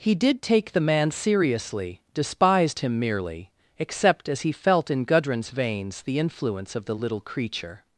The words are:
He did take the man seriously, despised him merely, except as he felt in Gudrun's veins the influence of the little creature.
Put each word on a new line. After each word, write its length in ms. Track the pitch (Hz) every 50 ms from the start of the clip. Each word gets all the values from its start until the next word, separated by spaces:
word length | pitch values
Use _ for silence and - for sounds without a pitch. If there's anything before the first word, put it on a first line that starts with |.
He 140 | - 220 214
did 260 | 165 240 269 285 247
take 300 | - - 226 220 214 -
the 80 | - 180
man 300 | 156 156 156 151 151 156
seriously, 880 | - - - 214 208 202 175 143 120 110 - - - 104 92 90 90 _ _ _ _
despised 640 | 156 147 - - _ 185 185 190 185 170 151 - -
him 180 | - 123 117
merely, 540 | 113 120 113 107 98 90 85 80 82 92 _ _ _ _ _ _
except 520 | - 160 - - - - 190 165 _ _ -
as 140 | 139 - -
he 100 | 160 147
felt 360 | - - 190 185 170 151 -
in 140 | 147 131 123
Gudrun's 460 | - 160 165 147 139 123 117 110 -
veins 540 | 120 131 127 113 107 101 98 98 - - -
the 160 | - 131 147
influence 540 | 160 165 - - 147 117 101 95 98 - -
of 120 | 117 101
the 100 | - 110
little 240 | 107 117 117 113 104
creature. 640 | _ - - 139 123 107 - - - 85 90 104 _ _ _